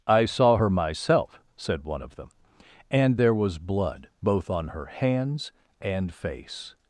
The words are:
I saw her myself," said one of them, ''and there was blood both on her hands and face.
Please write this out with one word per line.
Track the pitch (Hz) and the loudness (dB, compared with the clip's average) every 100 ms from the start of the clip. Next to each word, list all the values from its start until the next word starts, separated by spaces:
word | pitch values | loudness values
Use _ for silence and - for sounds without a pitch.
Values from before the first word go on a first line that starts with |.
| - | 4
I | 110 | 4
saw | 113 - 123 | 4 4 4
her | 110 107 | 6 4
myself," | 90 80 78 - 160 - - _ - | 2 0 -4 0 0 0 -14 _ -12
said | - 82 | -6 -4
one | 76 71 | -4 -8
of | 60 | -10
them, | - - _ _ _ - _ _ | -16 -18 _ _ _ -20 _ _
''and | 139 131 | 2 2
there | 120 117 | 4 4
was | 110 101 80 | 4 0 -2
blood | 85 98 90 95 - _ | -4 -2 -2 -6 -18 _
both | 101 98 - | 0 0 0
on | 90 80 | -6 -6
her | 78 71 | -10 -12
hands | - 131 127 135 147 - _ _ _ | -4 -2 0 -2 -6 -10 _ _ _
and | 107 95 92 | -4 -2 -4
face. | - 87 65 - - - _ | -6 -8 -8 -14 -16 -18 _